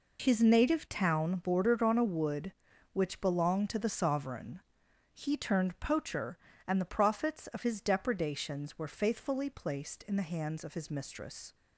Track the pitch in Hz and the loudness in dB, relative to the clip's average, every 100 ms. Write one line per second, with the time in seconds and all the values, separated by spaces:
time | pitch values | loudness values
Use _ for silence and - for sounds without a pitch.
0 | _ - 269 220 226 226 247 330 - - | _ -2 2 6 8 8 6 4 -2 0
1 | 185 156 160 180 180 180 202 233 226 226 | 2 2 0 -2 0 2 2 4 4 2
2 | 233 165 151 147 180 _ _ _ _ 185 | 2 0 0 -2 -6 _ _ _ _ -2
3 | 185 - 190 175 170 190 208 220 214 - | -2 0 0 2 2 2 0 -2 -2 0
4 | 165 147 139 120 - 175 _ _ _ _ | 0 0 -2 -8 -10 -14 _ _ _ _
5 | _ - - 285 - 190 185 - - 311 | _ -10 -4 -4 2 2 2 -4 0 0
6 | - 147 117 165 - - - 190 180 - | 0 -6 -6 -10 -20 -16 -2 -2 0 2
7 | 208 214 311 - - - 240 214 - 196 | 2 2 -4 -4 -12 -4 -4 -2 0 0
8 | 254 196 151 147 - 143 143 - 156 - | 0 -2 -2 -4 -6 -6 -8 -8 -10 -2
9 | 208 233 - 269 - - 165 139 147 - | -2 -2 -4 -4 -4 -6 -6 -6 -8 -14
10 | - 196 160 165 151 160 151 165 147 143 | -4 -4 -2 -4 -4 -6 -8 -10 -6 -8
11 | - - - - - _ _ | -8 -12 -14 -14 -18 _ _